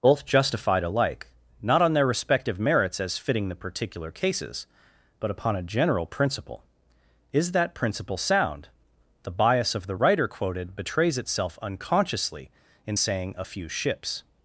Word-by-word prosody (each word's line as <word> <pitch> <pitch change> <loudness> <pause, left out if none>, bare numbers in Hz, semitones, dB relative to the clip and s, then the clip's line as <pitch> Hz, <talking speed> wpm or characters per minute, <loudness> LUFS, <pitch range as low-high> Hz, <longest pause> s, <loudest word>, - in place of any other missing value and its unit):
Both 140 0 +6
justified 120 -9 +3
alike; 85 - -1 0.3
not 145 +10 +4
on 170 -2 +5
their 145 -3 +5
respective 125 -3 +1
merits - - +3
as 95 -2 -2
fitting 110 -8 -1
the 90 - -7
particular 90 -3 -7
cases, 190 - -3 0.5
but - - -3
upon 115 -2 -2
a 95 - -4
general 85 -1 +1
principle. 140 +8 -2 0.7
Is 160 +5 +2
that 175 -2 +1
principle 110 -5 -3
sound? - - +1 0.5
The - - -8
bias 120 +6 +3
of 100 -4 -5
the 95 -1 -5
writer 95 - +4
quoted 90 0 -6
betrays 160 +5 +1
itself 90 -8 -2
unconsciously, 100 -3 -1 0.4
in 105 -1 -4
saying 95 -2 0
"a 95 - -6
few 95 -3 -9
ships." - - -3
105 Hz, 150 wpm, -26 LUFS, 95-135 Hz, 0.7 s, Both